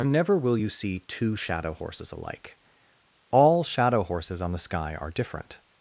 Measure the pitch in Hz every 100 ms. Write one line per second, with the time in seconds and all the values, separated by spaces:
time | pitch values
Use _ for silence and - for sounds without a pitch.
0 | 139 147 170 196 123 117 107 - 104 92
1 | - - 113 107 - 85 80 80 82 -
2 | - 82 - - - - _ _ _ _
3 | _ _ _ 127 147 170 160 - 123 120
4 | 87 87 - 90 87 87 - 87 78 78
5 | 78 82 120 - - - _ _